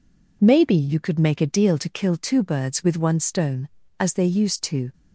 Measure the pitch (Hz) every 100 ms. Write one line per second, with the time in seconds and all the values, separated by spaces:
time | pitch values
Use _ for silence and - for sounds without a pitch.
0 | _ _ _ _ 208 294 339 170 143 151
1 | - 160 156 147 151 202 208 151 170 -
2 | 196 165 - 262 196 143 131 - 175 165
3 | 160 160 - - 147 131 139 - - _
4 | 190 - 180 190 208 - - 139 127 _
5 | _